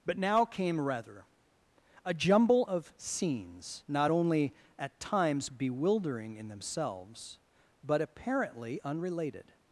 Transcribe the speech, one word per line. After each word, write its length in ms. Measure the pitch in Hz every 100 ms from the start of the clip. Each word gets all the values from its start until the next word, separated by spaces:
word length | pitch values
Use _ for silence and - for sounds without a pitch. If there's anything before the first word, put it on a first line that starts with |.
But 120 | - 180
now 280 | 190 220
came 340 | 233 - 180 160
rather 460 | 139 127 113 101 - _ _ _ _ _ _ -
a 100 | 180
jumble 520 | 165 165 202 233 247
of 280 | 240 180 151 -
scenes, 840 | - - 180 123 87 90 - - -
not 240 | 143 147
only 440 | 165 170 160 143 - - -
at 220 | 170 _
times 500 | - 202 165 143 -
bewildering 840 | 123 131 123 170 220 170 120 110
in 120 | 110 107
themselves, 920 | 104 - - 139 95 95 113 - - _ _ _ _
but 180 | 135 151
apparently 760 | 156 - - 269 226 117 117 147
unrelated. 680 | 143 160 180 170 156 98 - _ _